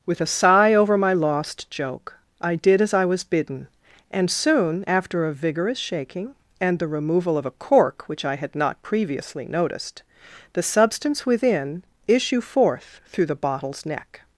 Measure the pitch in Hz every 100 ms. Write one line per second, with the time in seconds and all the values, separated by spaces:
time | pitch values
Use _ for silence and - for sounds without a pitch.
0 | - 175 - - 185 190 214 214 208 202
1 | 190 185 151 147 151 - - - 135 127
2 | - - _ _ 175 170 190 190 208 190
3 | 185 180 - 165 151 131 135 _ _ -
4 | _ 196 180 - 302 311 170 170 202 185
5 | 180 180 160 143 165 156 190 254 - 165
6 | 131 180 226 - _ _ 180 175 160 151
7 | 151 175 175 151 131 _ - 277 135 -
8 | - 151 143 139 147 147 147 - - 214
9 | 190 139 - 151 - 165 170 - - -
10 | _ _ - - - - - 214 220 -
11 | 294 294 254 233 254 180 139 165 _ _
12 | - 247 - 247 - 277 208 123 - -
13 | _ - 160 151 143 135 139 143 156 151
14 | - - _